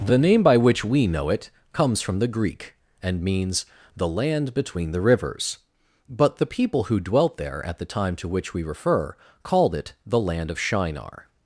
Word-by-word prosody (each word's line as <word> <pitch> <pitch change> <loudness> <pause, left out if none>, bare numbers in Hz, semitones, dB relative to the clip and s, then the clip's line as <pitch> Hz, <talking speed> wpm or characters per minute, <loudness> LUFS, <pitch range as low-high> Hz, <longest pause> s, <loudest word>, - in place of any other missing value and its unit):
The 125 +4 +5
name 195 - +6
by 120 - +8
which 120 -1 +4
we 125 +3 +3
know 80 -5 -2
it - - -2 0.2
comes 110 -4 +2
from 95 -2 -3
the 120 - +2
Greek, 110 -6 -5 0.3
and 90 -1 -3
means, 95 0 -1 0.3
"The - - -1
land 140 - -1
between 90 - -4
the 90 - -2
rivers" 120 +6 +1 0.5
but 140 +3 +2
the 155 - +1
people 250 +4 -1
who 110 -3 0
dwelt 125 - +2
there 70 0 -7
at 85 -1 -8
the - - -7
time 95 -3 -3
to 90 - -8
which 95 +1 -4
we 85 - -4
refer 75 -2 -1 0.3
called - - +3
it - - -7
the 120 - +2
"Land 85 -5 -3
of 85 - -7
Shinar." 85 -9 -3
100 Hz, 195 wpm, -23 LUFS, 85-125 Hz, 0.5 s, by